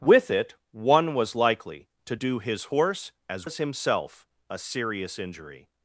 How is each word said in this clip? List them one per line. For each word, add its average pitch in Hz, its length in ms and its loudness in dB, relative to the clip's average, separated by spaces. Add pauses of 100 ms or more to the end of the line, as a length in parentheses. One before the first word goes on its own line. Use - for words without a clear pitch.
With 233 300 6
it 101 240 0 (160)
one 147 420 4
was 120 220 -2
likely 113 520 0 (180)
to 123 100 -4
do 127 260 -2
his 107 260 -6
horse 170 460 0 (180)
as 92 200 -8
as 160 140 -12
himself 131 680 -2 (220)
a 95 80 -8
serious 107 640 -4
injury. 80 500 -12 (160)